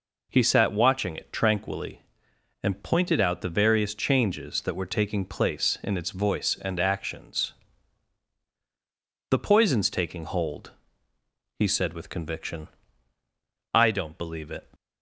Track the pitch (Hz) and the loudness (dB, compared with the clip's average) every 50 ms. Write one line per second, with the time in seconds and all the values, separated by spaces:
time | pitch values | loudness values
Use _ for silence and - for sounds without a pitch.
0 | _ _ _ _ _ _ - 131 117 - - 123 110 78 104 104 117 127 131 - | _ _ _ _ _ _ 2 2 2 6 4 4 4 4 4 4 4 4 4 2
1 | - 92 80 - - _ - - - 110 107 101 - 90 85 82 82 85 - - | -4 -6 -6 -8 -12 _ -4 2 2 2 2 2 -2 -6 -6 -6 -6 -8 -10 -14
2 | _ _ _ _ _ _ _ _ _ _ _ _ - 107 98 - - - 165 175 | _ _ _ _ _ _ _ _ _ _ _ _ -2 -2 -2 -2 -2 0 0 0
3 | 180 180 175 120 98 87 90 - - 90 82 104 104 110 113 110 107 101 - - | 2 2 2 2 2 2 0 -2 -4 -2 0 2 4 4 4 2 0 -2 -4 -6
4 | - - 139 131 120 101 - 73 71 76 - - - 92 82 90 95 - - 107 | 0 2 2 2 2 0 -2 -4 -10 -8 -8 -4 -4 -4 -2 -2 -4 -2 0 -2
5 | 107 101 - 101 92 - - - 113 92 78 76 - - - - - 113 98 90 | -2 0 0 -4 -4 -4 -2 0 0 0 0 -2 -4 -4 -4 -4 -2 -2 -2 -2
6 | 85 - - 92 104 104 92 76 - - - - - 95 95 85 90 95 98 - | -4 -6 -4 -2 0 0 0 0 -2 -4 -6 -4 -4 -4 -2 0 0 0 0 -2
7 | - - - 71 - - - - - - - _ _ _ _ _ _ _ _ _ | -6 -12 -12 -12 -16 -10 -6 -6 -6 -6 -8 _ _ _ _ _ _ _ _ _
8 | _ _ _ _ _ _ _ _ _ _ _ _ _ _ _ _ _ _ _ _ | _ _ _ _ _ _ _ _ _ _ _ _ _ _ _ _ _ _ _ _
9 | _ _ _ _ _ _ 135 127 - - 202 214 226 185 139 107 90 - - - | _ _ _ _ _ _ 0 0 4 4 6 6 6 6 4 2 2 0 0 -2
10 | 87 - - 85 80 82 - 90 82 76 73 73 - - - _ _ _ _ _ | -2 -2 -4 -8 -8 -2 -2 0 0 0 -4 -8 -12 -18 -20 _ _ _ _ _
11 | _ _ _ _ _ _ _ _ _ _ _ _ 107 98 - - 92 85 85 82 | _ _ _ _ _ _ _ _ _ _ _ _ 0 0 0 0 -2 -2 -4 -8
12 | 80 - - 90 80 80 80 80 - - - 80 78 - _ _ _ _ _ _ | -10 -6 -6 -6 -4 -4 -6 -8 -6 -10 -8 -8 -10 -14 _ _ _ _ _ _
13 | _ _ _ _ _ _ _ _ _ _ _ _ _ _ - 110 117 113 104 98 | _ _ _ _ _ _ _ _ _ _ _ _ _ _ 2 4 4 4 2 0
14 | 85 78 82 _ 87 82 82 80 78 78 80 80 - _ - _ _ _ _ _ | -4 -4 -6 _ -6 -6 -6 -8 -8 -8 -10 -10 -10 _ -20 _ _ _ _ _